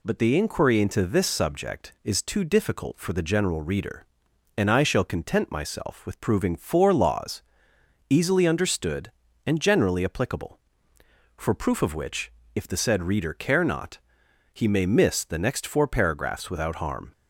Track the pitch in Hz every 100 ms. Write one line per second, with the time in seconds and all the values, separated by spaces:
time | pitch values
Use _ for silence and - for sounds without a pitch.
0 | - - 113 147 220 - 143 110 104 -
1 | 90 151 185 - 78 69 60 50 - _
2 | - 98 - 208 165 214 - - 64 -
3 | - 123 80 104 98 80 76 101 - -
4 | _ _ _ _ _ - 104 123 147 110
5 | 90 85 - 202 - 76 73 - - -
6 | - - - 104 92 85 - 165 196 165
7 | 85 55 - - _ _ _ _ _ _
8 | _ 143 175 185 175 165 185 - 87 71
9 | - _ _ _ - 160 190 208 98 90
10 | 92 - 127 76 - - _ _ _ _
11 | _ _ _ _ - 104 - 247 110 76
12 | 69 - - - _ - - 92 - 101
13 | 87 104 82 - - 147 165 69 - -
14 | _ _ _ _ _ - 113 101 92 131
15 | 131 - - 82 101 - - 151 147 -
16 | 87 76 65 - - 85 80 80 76 64
17 | - _